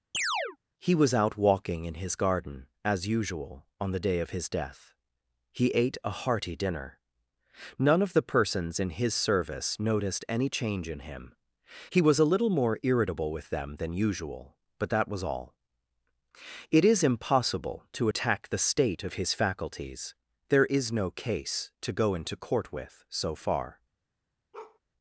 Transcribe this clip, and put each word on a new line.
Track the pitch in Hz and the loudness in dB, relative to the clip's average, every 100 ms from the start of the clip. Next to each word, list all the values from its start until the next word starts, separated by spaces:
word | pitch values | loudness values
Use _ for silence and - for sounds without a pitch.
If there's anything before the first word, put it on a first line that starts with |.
| _ - - 880 622 330 _ _ | _ -6 -4 -4 -6 -10 _ _
He | - | 0
was | 175 139 | 4 4
out | 117 107 107 | 4 2 4
walking | 101 95 - 82 | 4 4 0 -4
in | 85 | -6
his | 80 92 - | -6 -8 0
garden, | 98 92 76 69 67 _ | 0 0 -4 -12 -16 _
as | 104 98 98 | -2 -2 0
usual, | 113 101 85 69 73 _ _ | -2 -2 -6 -8 -12 _ _
on | 98 | -4
the | 92 | 0
day | 95 87 | 0 0
of | 82 | -2
his | 92 - | -6 -4
death; | 87 69 - - _ _ _ _ _ _ | -4 -6 -10 -20 _ _ _ _ _ _
he | - 123 | 0 2
ate | 120 127 - | 2 0 -2
a | 113 | -8
hearty | 95 - 113 - | -4 -2 -2 -2
dinner; | 82 98 80 67 _ _ _ _ _ _ - - - | -4 -2 -4 -8 _ _ _ _ _ _ -20 -18 0
none | 135 170 | 4 4
of | 196 | 4
the | 160 | 2
persons | - 127 107 101 85 85 | 4 2 2 0 -4 -2
in | 92 | -4
his | 82 120 | -2 -2
service | - - 98 82 73 - - | 0 2 2 0 -6 -6 -2
noticed | 107 107 101 - - | 0 2 0 -4 -4
any | 113 135 | -2 -2
change | - 113 101 82 | -2 -2 -2 -4
in | 73 | -8
him; | 71 67 64 _ _ _ _ - - | -8 -12 -14 _ _ _ _ -20 0
he | 180 | 4
was | 151 143 | 6 6
a | 151 | 4
little | 196 233 | 4 2
more | 170 120 107 | 2 2 2
irritable | 127 123 95 80 78 | 2 2 2 0 -2
with | 78 - | -4 -4
them | 78 71 73 | -6 -6 -6
than | 82 | -4
usual, | 87 107 85 78 64 65 _ _ _ | 0 0 0 -6 -10 -14 _ _ _
but | 98 | -2
that | 110 107 | 0 -2
was | 101 | -4
all. | 87 65 64 _ _ _ _ _ _ _ _ - - - - | -4 -6 -8 _ _ _ _ _ _ _ _ -20 -18 -18 2
It | 160 196 | 6 6
is | 220 | 6
impossible | 143 117 - 135 - 90 71 - _ | 4 2 2 2 2 -4 -6 -8 _
to | - 113 | 0 0
attack | - 123 101 - | 2 0 -2 -2
the | 104 | -2
state | - - 127 85 | 0 2 0 0
of | 92 | -6
his | - 90 | -4 -4
faculties: | - 104 92 78 - 69 65 - - _ _ _ | 0 -2 -2 -8 -6 -10 -10 -14 -16 _ _ _
there | 139 139 | 4 6
is | 139 117 | 2 0
no | 113 92 | 0 -2
case | - 123 90 69 - - _ | -4 -4 -4 -4 -8 -10 _
to | - | -6
go | 101 107 | 0 0
into | 90 78 - | 0 -4 -10
court | - 123 - | -2 -2 -2
with, | 71 64 - _ | -10 -10 -18 _
so | - 87 | -6 -4
far. | 78 - 78 62 - _ _ _ _ _ _ _ 440 440 _ _ _ | -4 -2 -2 -2 -12 _ _ _ _ _ _ _ -18 -18 _ _ _